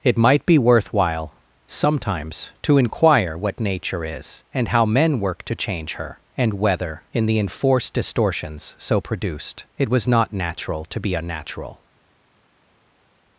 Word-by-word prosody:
It 125 -4 +3
might 130 +5 +5
be 170 -3 +8
worthwhile, 95 - +3 0.4
sometimes, 95 - -1
to 145 -3 +5
inquire 120 - +4
what 100 +2 -4
Nature 95 -4 -3
is, 80 0 -7
and 125 -3 -1
how 115 -1 +4
men 135 +6 +3
work 95 -3 -3
to - - -4
change 80 -2 -4
her, - - -10 0.2
and 115 -5 +2
whether, 95 -6 -1
in 115 -2 0
the 110 0 +2
enforced 130 +5 0
distortions 75 0 -2
so - - 0
produced, - - -5
it - - +1
was 120 -2 +1
not 115 -3 +3
natural 85 -4 -4
to - - -6
be 100 -3 -2
unnatural. 80 -3 -7
105 Hz, 145 wpm, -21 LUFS, 85-125 Hz, 0.4 s, be